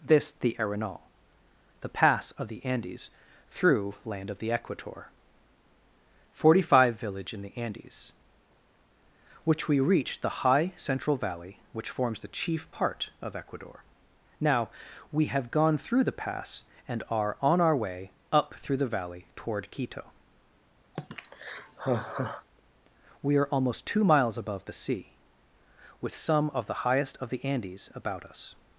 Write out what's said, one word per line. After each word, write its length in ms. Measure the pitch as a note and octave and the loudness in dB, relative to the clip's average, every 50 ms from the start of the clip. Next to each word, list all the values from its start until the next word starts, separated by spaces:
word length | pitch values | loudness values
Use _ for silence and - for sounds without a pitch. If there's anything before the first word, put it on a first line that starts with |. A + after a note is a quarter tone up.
| D#3 | 6
This 280 | B2+ D#3 D3 - - | 6 4 6 4 0
the 240 | - - - A#2+ - | -6 -2 -2 -2 0
Arenal, 540 | - A2+ G#2 G#2 G#2+ G#2+ G2+ - - - - _ _ _ _ _ _ _ _ _ _ _ _ _ _ | 0 -2 0 0 -2 -2 -4 -6 -10 -16 -20 _ _ _ _ _ _ _ _ _ _ _ _ _ _
the 80 | - - | -10 -8
pass 420 | - - - D3+ B2 G#2 - - | 2 4 6 6 6 4 -2 -8
of 160 | - - C3+ | -6 -8 -8
the 180 | A2 A2+ A2 - | -8 -8 -8 -4
Andes 460 | B2+ B2+ A#2+ G#2 F#2 G2 - - - _ - - _ - - _ | -2 -2 -2 -2 -6 -8 -8 -10 -12 _ -20 -20 _ -20 -20 _
through 460 | _ - - - F3+ C#3+ G#2+ G2+ G2+ G2+ - - | _ -6 4 6 6 6 6 2 -2 -6 -8 -8
LAND 280 | A2 G#2 G2 G2 G2 | -6 -6 -6 -6 -8
OF 80 | G2+ - | -6 -4
THE 120 | A2 A2 | -2 0
EQUATOR. 600 | A#2 A#2+ - - G2+ - - G2+ - - - - _ _ _ _ _ _ _ _ _ _ _ _ _ _ _ _ _ _ _ _ _ _ _ _ | 0 -2 -2 -6 -10 -8 -8 -12 -12 -12 -16 -18 _ _ _ _ _ _ _ _ _ _ _ _ _ _ _ _ _ _ _ _ _ _ _ _
Forty 380 | _ - - D#3 E3 F#3+ D#3+ - | _ 4 6 8 8 8 6 6
five 300 | D3 C3 B2+ B2 A#2 A2 | 6 6 6 6 2 -4
Village 360 | A#2 G#2 F#2+ G2 F#2 - - | -6 -6 -6 -6 -8 -8 -8
in 80 | G2+ G2 | -10 -10
the 120 | G2+ - | -10 -8
Andes. 580 | A#2+ A#2+ A2+ G2+ - - - - - - - _ _ _ _ _ _ _ _ _ _ _ _ _ _ _ _ _ _ _ _ _ _ _ - - - _ | -6 -6 -6 -6 -10 -12 -14 -14 -14 -14 -14 _ _ _ _ _ _ _ _ _ _ _ _ _ _ _ _ _ _ _ _ _ _ _ -20 -20 -4 _
which 240 | D#3+ D#3 - - | 2 2 2 2
we 120 | - D3 C#3 | 2 2 2
reach 420 | C3+ D3+ G3 D3 - - - - | 4 4 4 2 2 -2 -6 -4
the 200 | - A2 - - | -4 -4 -4 0
high 320 | - B2+ C3 C#3+ E3+ F#3+ - | 4 4 4 4 4 0 -4
central 420 | - - - C3 B2+ - D3+ D3 | -4 -2 -2 -2 0 2 0 0
valley 440 | B2+ - F#2+ F2 E2+ E2+ F#2 G2+ - - _ | 0 0 -4 -4 -6 -10 -14 -14 -16 -20 _
which 200 | - A2 - - | -8 -8 -6 -6
forms 300 | - - B2+ A#2 A2+ - | -2 -2 -2 -2 -2 -6
the 60 | - | -10
chief 440 | - - - - - E3 D#3 - - | -10 -8 -6 -2 -2 -2 -4 -4 -10
part 420 | - - G#3 C#3 - - - - - _ | -4 0 0 0 0 -4 -10 -10 -10 _
of 140 | - G#2+ - | -10 -8 -8
Ecuador. 480 | F#2 - - - - - - - - - _ _ _ _ _ _ _ _ _ _ _ | -8 -10 -10 -12 -12 -12 -14 -16 -20 -20 _ _ _ _ _ _ _ _ _ _ _
Now 300 | D3 D3+ C3+ A#2+ A2+ - - - - - - - - - | 0 2 2 2 0 -2 -6 -20 -20 -20 -20 -20 -16 -4
we 140 | - D3+ D#3 | 0 0 0
have 260 | G#2 A#2 C#3 B2+ A#2+ | 2 0 -2 -2 0
gone 260 | - D3+ D#3 D#3+ D#3 | 2 4 4 4 2
through 280 | D3 - - A#3+ C4 A#3 | 0 0 0 2 2 2
the 140 | C#3+ - - | 2 -2 -4
pass 440 | - G#2+ G2+ G#2 G#2 - - - - _ - - _ | -6 -6 -6 -6 -6 -6 -8 -10 -10 _ -20 -18 _
and 160 | - A#2+ A2+ - - | -6 -6 -6 -2 0
are 280 | A#2 A2 G#2 G#2 - - | 0 0 2 0 -2 2
on 180 | - C#3 E3+ F3+ | 2 4 4 6
our 160 | F3 D#3+ D#3 | 6 4 4
way 380 | B2+ A2 F#2+ F2+ F2+ F#2+ F#2 _ _ _ _ | 2 0 -2 -4 -8 -10 -12 _ _ _ _
up 240 | - D3+ - - - | 2 2 2 2 -12
through 220 | - - - C#3 | -14 -2 -2 0
the 160 | C3 C#3 A#2 A2 | 0 0 0 0
valley 340 | G2 F2+ F2 F2 F2+ F#2 _ _ | -4 -4 -6 -10 -12 -16 _ _
toward 340 | - - A#2+ G#2+ G#2 G2 - | -8 -6 -4 -4 -4 -4 -6
Quito. 440 | - - B2+ - - - - - _ _ _ _ _ _ _ _ _ _ _ _ _ _ _ _ _ - - - - - - - - - - - - - - - _ - - C3+ B2 G#2+ - - - - B2+ A2+ - - - _ _ _ _ _ _ _ _ _ _ _ _ - - _ | -8 -8 -8 -6 -8 -14 -14 -14 _ _ _ _ _ _ _ _ _ _ _ _ _ _ _ _ _ -14 -12 -12 -16 -16 -16 -18 -20 -16 -14 -14 -14 -14 -16 -18 _ -6 -2 0 0 0 -2 -6 -6 -6 -6 -6 -6 -12 -16 _ _ _ _ _ _ _ _ _ _ _ _ -20 -18 _
We 140 | - C#3 D3 | 0 2 4
are 120 | C#3+ C#3+ - | 4 4 2
almost 380 | C#3 C3+ C3 B2+ A2+ - - | 2 2 2 2 0 -2 -6
two 180 | - - G#3+ G#3+ | -2 2 4 6
miles 320 | F3+ D#3 C#3+ B2+ A#2 G#2+ | 6 6 6 6 2 0
above 280 | A#2 G#2 G#2+ G2+ F#2+ - | -4 -4 -4 -6 -6 -6
the 80 | - | -8
sea, 440 | F#2+ - - - B2+ F#2+ - - _ _ _ _ _ _ _ _ _ _ _ _ _ - - - - _ | -6 -6 -2 -2 -2 -4 -4 -14 _ _ _ _ _ _ _ _ _ _ _ _ _ -20 -20 -20 -14 _
with 120 | - A#2 - | -8 -6 -4
some 360 | - - - D#3 D3+ D3+ D3+ | -4 0 2 2 2 2 0
of 160 | - C3 A2 | -2 -4 -4
the 180 | - - - - B2 | -4 -6 -4 0 2
highest 280 | B2+ C3+ C#3+ - - - | 2 2 0 -2 -6 -8
of 80 | B2+ A#2 | -6 -6
the 120 | C3+ A#2+ | -6 -4
Andes 480 | - C#3 C#3 B2 G2+ F#2 F#2 G2 - - - | -2 -2 -2 -2 -4 -6 -10 -10 -12 -12 -12
about 320 | - - G#2+ G2 F2+ - | -6 -6 -6 -6 -6 -10
us. 280 | F2+ - - - - - - _ _ _ | -14 -12 -12 -12 -12 -14 -20 _ _ _